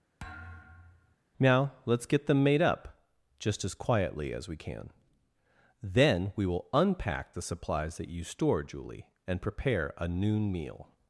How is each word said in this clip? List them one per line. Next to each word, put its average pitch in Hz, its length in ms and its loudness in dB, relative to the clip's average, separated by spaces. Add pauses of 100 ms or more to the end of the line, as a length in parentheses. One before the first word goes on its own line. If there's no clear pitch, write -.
(1400)
Now, 135 360 4 (100)
let's 120 220 0
get 147 220 2
them 139 160 6
made 147 180 6
up, - 480 -2 (280)
just - 260 -2
as 95 100 -4
quietly 76 580 0
as 60 160 -8
we 80 80 -6
can. 62 340 -12 (920)
Then 98 540 4
we 101 100 2
will 87 260 -2
unpack 135 640 0
the 87 80 -8
supplies 82 560 -4
that 90 100 -10
you 85 160 -8
store, 107 400 0
Julie, 62 480 -14 (160)
and 90 140 -2
prepare 101 560 -2
a 85 100 -4
noon 104 440 0
meal." 71 440 -8 (140)